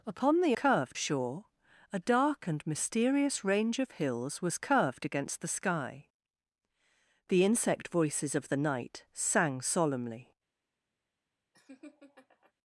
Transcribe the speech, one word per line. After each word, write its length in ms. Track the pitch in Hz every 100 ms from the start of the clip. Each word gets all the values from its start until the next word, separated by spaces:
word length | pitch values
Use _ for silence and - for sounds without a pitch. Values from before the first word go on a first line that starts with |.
Upon 380 | - - 269 330
the 140 | 349
curved 460 | 233 277 208 131
shore 520 | - - 143 123 151 - _ _ - _
a 80 | 196
dark 460 | 208 247 285 294 -
and 180 | 151 -
mysterious 800 | 151 - 226 247 277 285 -
range 340 | 190 202 226 233
of 140 | 262
hills 500 | - 143 117 131 -
was 160 | 175 -
curved 460 | - 269 156 -
against 360 | - 147 139 -
the 80 | 165
sky. 600 | - 202 170 120 127 - _ _ _ _ _ _ _ _ _ _ _ -
The 160 | 185
insect 440 | 196 233 - - -
voices 460 | 170 156 - 143
of 140 | 147 -
the 100 | 139
night 460 | 151 131 - - _
sang 480 | - - 220 165 131
solemnly. 760 | - 185 156 131 120 113 - _ _ _ _ _ _ _ _ _ _ _ _ _ _ 269 294 _ 277 269 _ _ _ _